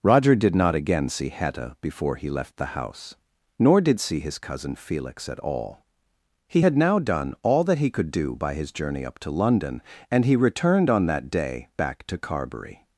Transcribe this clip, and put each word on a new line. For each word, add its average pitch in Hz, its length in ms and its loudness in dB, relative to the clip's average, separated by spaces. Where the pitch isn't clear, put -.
Roger 135 320 6
did 101 200 2
not 90 180 4
again 76 360 0
see 67 200 -6
Hetta 67 500 -6
before 76 360 -4
he 73 140 -8
left 69 280 -6
the 67 200 -8
house, - 380 -12
nor 160 220 6
did 147 180 2
see - 200 -4
his 76 200 -8
cousin 69 360 -10
Felix 65 540 -8
at 65 100 -10
all. 60 460 -8
He 165 160 2
had 160 160 4
now 180 240 4
done 78 420 -2
all 143 220 2
that 170 140 0
he 139 120 0
could 82 200 -2
do 67 260 -2
by 73 180 -4
his 76 160 -6
journey 71 340 -6
up 64 140 -12
to 78 120 -10
London, 80 520 0
and 123 140 2
he 131 120 4
returned 170 520 2
on 101 180 4
that 71 220 -2
day 65 380 -4
back 69 300 -4
to 90 100 -6
Carbury. 62 680 -8